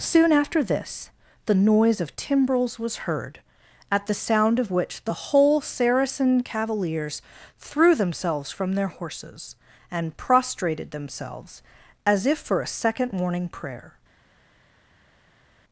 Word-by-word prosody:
Soon 330 Hz, -1 st, +5 dB
after 295 Hz, +1 st, +3 dB
this -, -, -5 dB, 0.3 s
the 210 Hz, -, +3 dB
noise 215 Hz, +1 st, +4 dB
of 165 Hz, -, -6 dB
timbrels 260 Hz, -4 st, 0 dB
was 230 Hz, 0 st, -5 dB
heard, -, -, -5 dB, 0.5 s
at 200 Hz, 0 st, 0 dB
the 210 Hz, -, 0 dB
sound 220 Hz, +2 st, +2 dB
of 245 Hz, -6 st, -1 dB
which 180 Hz, 0 st, -2 dB
the 225 Hz, -, -6 dB
whole 290 Hz, +1 st, +5 dB
Saracen 255 Hz, +1 st, +1 dB
cavaliers 205 Hz, -11 st, -3 dB, 0.4 s
threw 330 Hz, +2 st, +4 dB
themselves 170 Hz, -6 st, -2 dB
from 190 Hz, 0 st, -3 dB
their 200 Hz, 0 st, 0 dB
horses, 170 Hz, -3 st, -11 dB, 0.3 s
and 165 Hz, -3 st, -5 dB
prostrated 255 Hz, -14 st, +1 dB
themselves, 145 Hz, -3 st, -10 dB, 0.4 s
as 205 Hz, 0 st, +3 dB
if 300 Hz, +2 st, +2 dB
for -, -, -1 dB
a -, -, -6 dB
second 230 Hz, +1 st, -1 dB
morning 180 Hz, -1 st, -3 dB
prayer. 130 Hz, -6 st, -12 dB
220 Hz, 125 wpm, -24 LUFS, 180-255 Hz, 0.5 s, Soon